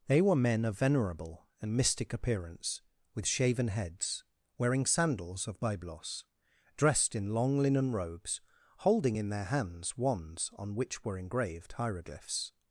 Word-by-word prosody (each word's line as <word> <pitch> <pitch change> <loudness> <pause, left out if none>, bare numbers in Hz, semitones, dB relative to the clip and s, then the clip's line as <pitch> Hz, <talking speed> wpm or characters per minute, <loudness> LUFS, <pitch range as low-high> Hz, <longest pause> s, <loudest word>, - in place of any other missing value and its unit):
They 145 +5 +7
were 190 -1 +6
men 120 -4 +3
of 110 -4 -2
venerable 90 - 0
and 110 +2 -2
mystic 130 - +3
appearance, 105 -8 -3 0.3
with - - -3
shaven 125 -1 +3
heads, 95 -5 -3 0.3
wearing 125 +2 +2
sandals 100 - +2
of 100 -4 -9
byblos, 90 -8 -5 0.5
dressed 150 -5 +5
in 105 0 -3
long 130 +5 +3
linen 135 -2 +3
robes, 85 -5 -4 0.4
holding 185 - +3
in 105 -1 -3
their 100 -1 -3
hands 95 -10 -2
wands 90 -11 -1
on 100 +1 -8
which 130 +3 -3
were 105 -5 -4
engraved 90 -2 -4
hieroglyphs. 105 -8 -4
110 Hz, 140 wpm, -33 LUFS, 90-130 Hz, 0.5 s, They